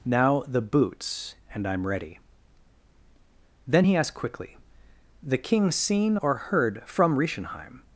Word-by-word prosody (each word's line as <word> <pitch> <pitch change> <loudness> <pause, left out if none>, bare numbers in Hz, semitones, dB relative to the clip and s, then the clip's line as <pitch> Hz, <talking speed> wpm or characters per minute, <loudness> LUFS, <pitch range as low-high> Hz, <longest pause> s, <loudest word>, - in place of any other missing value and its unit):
"Now 130 +3 +3
the 125 -2 0
boots, 130 +5 -1 0.2
and 100 -2 -5
I'm 95 -1 -3
ready." 95 -1 -5 1.5
Then 170 +4 +5
he 190 -2 +4
asked 155 - 0
quickly, - - -9 0.7
"the 130 -1 0
king 195 - +1
seen 205 +5 +2
or 145 -10 +1
heard 115 -1 -1
from 170 -3 +2
Rischenheim?" 155 +2 -5
140 Hz, 130 wpm, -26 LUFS, 120-175 Hz, 1.5 s, Then